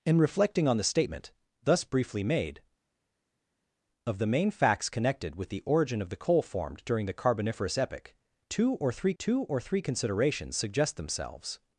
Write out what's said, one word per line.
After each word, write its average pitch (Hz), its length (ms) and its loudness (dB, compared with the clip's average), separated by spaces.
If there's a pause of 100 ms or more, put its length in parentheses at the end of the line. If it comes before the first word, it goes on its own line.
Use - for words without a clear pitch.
In 160 140 4
reflecting 165 500 2
on 123 100 4
the 104 60 0
statement, - 480 -2 (320)
thus 165 200 4
briefly 117 400 -2
made, 104 380 -2 (1400)
of 104 140 -4
the 110 80 0
main 151 240 2
facts 117 400 2
connected 117 460 -2
with 90 160 -8
the 98 160 -6
origin 127 340 2
of 90 80 -4
the 101 80 -8
coal 175 240 2
formed 80 440 -6
during 110 200 0
the 95 80 -4
carboniferous 107 640 0
epoch, - 380 -6 (340)
two 254 260 2
or 131 160 0
three 190 280 -2
two 254 260 0
or 135 160 -2
three 190 220 -2
considerations 113 760 -2
suggest 123 400 -2
themselves. 73 640 -8 (180)